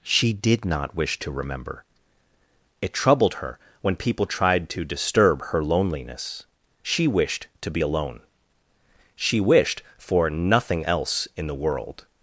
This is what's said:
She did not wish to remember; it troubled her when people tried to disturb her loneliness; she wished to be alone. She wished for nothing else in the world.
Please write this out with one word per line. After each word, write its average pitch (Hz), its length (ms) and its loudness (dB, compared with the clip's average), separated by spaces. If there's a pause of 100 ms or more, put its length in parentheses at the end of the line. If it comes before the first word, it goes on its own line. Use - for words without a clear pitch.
She - 300 2
did 110 320 2
not 73 300 -2
wish 78 240 -2
to - 100 -6
remember; 67 560 -8 (960)
it 95 100 -4
troubled 123 440 4
her - 240 -10 (220)
when 95 140 2
people 107 300 0
tried 90 440 0
to 82 160 -6
disturb 78 640 2
her 80 140 0
loneliness; 76 800 -2 (380)
she - 260 0
wished 92 380 0 (160)
to - 80 -6
be 82 140 -2
alone. 73 400 -2 (960)
She - 240 0
wished - 420 4 (140)
for 85 340 2
nothing 87 540 0
else 82 500 -2
in 78 140 -8
the 69 100 -6
world. 67 460 -4 (180)